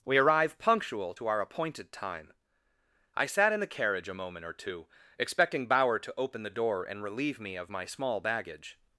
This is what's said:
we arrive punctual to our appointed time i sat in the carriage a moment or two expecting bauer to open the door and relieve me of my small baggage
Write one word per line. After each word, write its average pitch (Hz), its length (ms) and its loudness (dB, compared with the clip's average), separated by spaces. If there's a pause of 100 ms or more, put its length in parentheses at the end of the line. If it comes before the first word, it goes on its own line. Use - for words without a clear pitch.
we 131 140 4
arrive 156 400 6
punctual 110 560 2
to 117 140 -6
our 107 140 2
appointed 147 500 -4
time 82 420 -8 (800)
i 143 100 2
sat 208 280 4
in 214 80 0
the 196 60 0
carriage 101 420 0
a 95 60 -6
moment 90 300 -8
or 85 80 -8
two 87 340 -8 (320)
expecting 139 480 2
bauer 127 320 4
to - 180 -8
open 127 260 -4
the 104 80 -6
door 107 340 0
and 101 180 -8
relieve 110 380 -4
me 95 160 -8
of 90 140 -10
my 95 160 -6
small 117 360 -2
baggage 87 580 -6 (200)